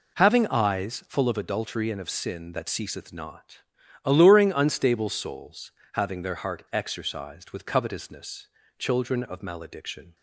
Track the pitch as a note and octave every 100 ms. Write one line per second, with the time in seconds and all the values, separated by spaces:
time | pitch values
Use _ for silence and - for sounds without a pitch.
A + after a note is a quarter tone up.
0 | _ - G3 A#3+ A3 B2+ G#2 F#2+ G2+ -
1 | _ - B2 G#2+ F#2 G#2 A2 A#2 A2 G2+
2 | F2+ - A2+ F2 E2+ E2+ D#2+ - G#2+ F#2+
3 | - E2+ D#2 D2+ _ - _ _ _ -
4 | - C#3+ F3+ G#3 G3+ C#3 D3 - C3 A2+
5 | G#2+ - - C2+ C#2+ - - _ _ -
6 | G2+ F#2 F2+ F2 G2 F2 - G#2+ - -
7 | - D2+ D2 D2 - G2 - C3 A#2 F#2+
8 | - D2 - - - _ _ _ - B2
9 | B2 B2 B2 F#2 F#2+ E2+ D#2+ D#2+ - C#2
10 | E2 _